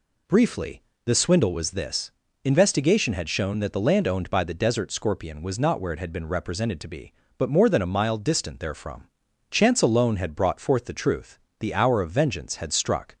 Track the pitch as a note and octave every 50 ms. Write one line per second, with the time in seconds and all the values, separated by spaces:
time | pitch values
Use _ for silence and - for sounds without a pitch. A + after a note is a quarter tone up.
0 | _ _ _ _ _ _ E3+ A3 B3 - - - E2 - - - _ _ _ _
1 | _ A#2+ A#2+ - - - F3+ F3+ B2+ F#2 E2+ E2 E2 D#2+ - G2 D2+ B1+ - -
2 | - - _ _ _ _ _ _ _ C#3 C#3 D#3 G3+ G3 - D#3 C3 D#3 G#3 A3
3 | - - G2 F2+ E2 D#2 - - G2+ F#2+ G#2 G#2+ G#2 F#2+ - G2 G2+ C3+ F#3 G#3
4 | F3+ G#2 F#2 F#2+ F2+ - - F#2+ F2+ E2 E2+ E2+ A2 A2+ A#2+ A2+ F2+ - - -
5 | - A2 G2 - - D#2+ D2+ D2 D#2+ F#2+ F#2 G#2+ C#3 D#3+ D#3 - F#2 F2 D#2+ D2+
6 | F#2 E2 E2 F2 E2 D#2 F2+ F2 - - F2 F2+ A2+ A#2 F#2 D2+ - E2 F2 C#2+
7 | A1+ - _ _ _ _ _ _ C3 A2+ C#3 E3+ A3 A#3+ F3+ A#2+ F#2 F2+ F#2+ G2
8 | G#2+ A2+ A2+ A2 G2+ D3+ D#3+ - - F2 C2+ - - D#2 D2 - - D#2+ B1+ B1
9 | - _ _ _ _ _ _ _ _ _ - - G3+ A#3+ B3 - - B2+ A2 A#2+
10 | B2 A#2+ A2 F2 F#2 E2 D2+ - G2 F2+ - - - - C#3 A#2+ - - E2 -
11 | - C#3 F2+ C2 - - - _ _ _ _ _ A#2 G#2 D#2+ F#2+ A2+ C3 B2 G#2+
12 | F2+ D#2+ F2 B2+ D#3+ C#3+ - E2 C2 - - - - D2+ - - - - G2+ C2+
13 | - - - _